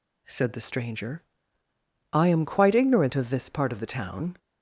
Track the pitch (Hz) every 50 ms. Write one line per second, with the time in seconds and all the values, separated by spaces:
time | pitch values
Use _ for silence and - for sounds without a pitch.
0 | _ _ _ _ _ - - - 135 117 - 117 - - - 131 117 117 110 -
1 | 101 113 147 170 _ _ _ _ _ _ _ _ _ _ _ _ _ _ _ _
2 | _ _ - 151 165 180 170 160 156 - - - 196 196 202 233 262 269 262 208
3 | 147 127 - 139 127 117 135 123 - - - - 139 127 120 101 110 - - 123
4 | 101 90 92 95 165 180 180 _ _ _ _ _